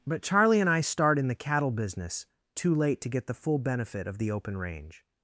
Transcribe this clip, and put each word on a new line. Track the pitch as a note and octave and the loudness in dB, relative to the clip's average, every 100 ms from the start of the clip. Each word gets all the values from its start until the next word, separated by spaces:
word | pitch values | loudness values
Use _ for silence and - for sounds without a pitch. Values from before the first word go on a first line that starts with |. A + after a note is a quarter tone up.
But | - D#3+ | -4 -6
Charlie | - G3+ A3 G#3+ | 0 4 6 6
and | F#3 | 4
I | E3 | 2
start | - - D3+ D3 | 0 2 4 4
in | C3 | 2
the | A#2+ | -2
cattle | D3+ D3 C#3+ | -2 0 0
business | A2+ G#2 F#2 E2+ - - _ _ - | -2 -4 -4 -8 -8 -14 _ _ -4
too | F3+ | 0
late | D3+ D3 C3+ | 2 2 0
to | B2 | -2
get | B2+ - | -4 -4
the | |
full | B2+ D#3+ D3+ | -6 -2 -2
benefit | C3 B2 A2+ G2+ F#2+ | 0 -2 -4 -6 -8
of | G2+ | -4
the | G#2+ | -2
open | G#2+ G#2 G2 | -2 -4 -6
range. | F2+ D#2 D#2 - _ _ | -6 -8 -12 -18 _ _